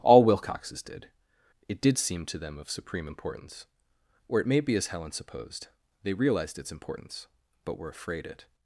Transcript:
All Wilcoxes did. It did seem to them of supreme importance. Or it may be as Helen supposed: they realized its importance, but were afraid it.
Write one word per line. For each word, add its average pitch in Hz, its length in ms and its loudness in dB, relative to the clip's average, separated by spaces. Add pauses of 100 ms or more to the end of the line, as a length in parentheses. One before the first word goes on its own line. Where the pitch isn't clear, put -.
All 123 220 10
Wilcoxes - 600 0
did. - 260 -14 (580)
It - 140 -6
did 135 160 4
seem 85 280 -4
to - 120 -10
them 76 200 -8
of 76 120 -14
supreme - 380 -6
importance. - 600 -10 (600)
Or 113 120 2
it - 80 0
may 135 120 4
be 143 160 0
as 98 120 0
Helen 80 240 -8
supposed: - 560 -12 (360)
they 98 100 -2
realized 95 440 0
its - 140 -12
importance, - 560 -12 (380)
but - 120 -6
were 80 120 -10
afraid 80 360 -8
it. 80 200 -14 (200)